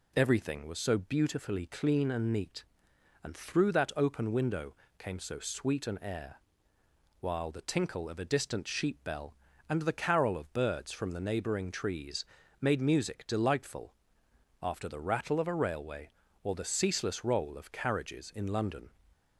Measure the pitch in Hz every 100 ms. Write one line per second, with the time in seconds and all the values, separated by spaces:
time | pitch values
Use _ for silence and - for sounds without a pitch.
0 | _ - 131 113 - 73 73 85 - 110
1 | 92 147 151 139 - 95 85 - 147 147
2 | 139 123 113 110 90 - - _ _ _
3 | _ _ - - - 170 202 170 139 -
4 | 143 - 110 120 127 92 71 - _ _
5 | 98 92 - 73 - - 131 139 123 98
6 | 98 87 69 - _ _ _ _ _ _
7 | _ _ 90 85 82 87 - 170 180 90
8 | 80 85 90 139 - 107 82 - 151 -
9 | 87 76 73 _ _ _ - 160 156 -
10 | - 170 123 85 73 123 123 78 - -
11 | 98 87 98 113 110 104 92 - 107 85
12 | 71 - - - _ _ 135 143 135 156
13 | 113 - - 113 117 143 - 71 57 _
14 | _ _ _ _ _ _ 90 87 85 76
15 | 82 120 - 151 165 170 107 78 76 73
16 | 76 _ _ _ 101 90 87 - 196 -
17 | 101 - 113 117 73 71 - - 127 98
18 | - 62 - 107 98 107 107 71 62 _
19 | _ _ _